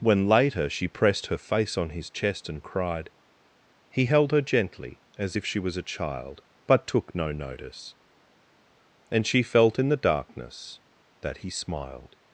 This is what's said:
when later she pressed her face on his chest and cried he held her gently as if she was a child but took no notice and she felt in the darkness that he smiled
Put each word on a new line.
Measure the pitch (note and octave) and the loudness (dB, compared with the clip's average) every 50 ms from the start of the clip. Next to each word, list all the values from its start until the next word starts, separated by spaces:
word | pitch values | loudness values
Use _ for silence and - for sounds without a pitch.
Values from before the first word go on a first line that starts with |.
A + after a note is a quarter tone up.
when | A2+ A2+ G#2 G2 G2 | 4 4 4 4 6
later | G2+ A2 A#2 C3+ C#3+ - F2 D2+ | 6 6 6 6 2 0 -2 -4
she | C#2+ - - F#2 | -2 -2 -4 -6
pressed | E2+ - - A2+ G#2 G2 - - | -6 0 2 4 4 4 2 -4
her | - - | -4 -6
face | D#2 - - G#2+ A2+ A2 - - | -6 -2 -2 0 0 0 0 -2
on | G2 E2+ D#2+ | -4 -4 -2
his | D2 E2 D#2 - | -4 -8 -10 -10
chest | - - - G#2 G2 - - - | -8 -2 -2 -2 -2 -4 -10 -10
and | D#2+ D#2 - | -10 -10 -12
cried | - - F#2+ F2+ F2 E2+ E2 D#2+ - _ _ _ _ _ _ _ _ _ _ _ _ _ _ _ | -6 -4 -4 -2 -2 -4 -6 -8 -12 _ _ _ _ _ _ _ _ _ _ _ _ _ _ _
he | _ - C3 B2+ | _ 0 0 2
held | A#2+ D3+ D3+ D3 C#3 | 4 4 4 4 4
her | D3+ D3 | 2 0
gently | C#3 - - A#2+ G2 F2 - - C2+ B1+ - _ _ _ _ - | 2 2 2 2 2 0 -6 -12 -14 -14 -14 _ _ _ _ -6
as | G2+ F#2+ - | -6 -2 -2
if | G#2+ - | -4 -4
she | - - G#2+ | -2 -4 -2
was | F#2 F#2 E2+ | -2 -2 -4
a | F2+ E2+ - | -4 -8 -8
child | - - F2 D2+ C#2 B1+ C2 C2+ C#2+ - _ _ _ _ _ | -6 -6 -6 -4 -4 -8 -10 -12 -14 -16 _ _ _ _ _
but | - C3+ C3 - | 4 4 4 4
took | - - A#2+ - - | 0 -2 -2 -2 0
no | - F2+ D#2+ D#2 | -6 -4 -4 -2
notice | D2+ D2 C#2+ C2+ C2 - - B1+ - - - - - _ _ _ _ _ _ _ _ _ _ _ _ _ _ _ _ _ _ _ _ _ _ _ | -4 -6 -8 -10 -10 -12 -14 -16 -16 -16 -18 -18 -20 _ _ _ _ _ _ _ _ _ _ _ _ _ _ _ _ _ _ _ _ _ _ _
and | A2 A2+ A2 | 0 0 2
she | - - B2+ | 4 2 2
felt | A#2 - - A#2 A2+ A2+ - - | 2 4 6 6 6 6 4 2
in | C3 | 0
the | C#3 D3 C3+ | 0 0 2
darkness | - F#2 D#2 C#2+ B1+ _ - B1 A#1+ A#1+ - - - - - - _ _ _ _ _ _ _ _ | 2 2 2 2 -2 _ -12 -14 -14 -14 -14 -18 -18 -18 -18 -20 _ _ _ _ _ _ _ _
that | - D2+ C#2 | -8 -8 -8
he | - - F#2 | -8 -10 -10
smiled | - - - - E2 D2 C#2 C2+ C2 B1 A#1+ - _ _ _ _ | -10 -8 -8 -6 -6 -6 -8 -10 -12 -16 -18 -20 _ _ _ _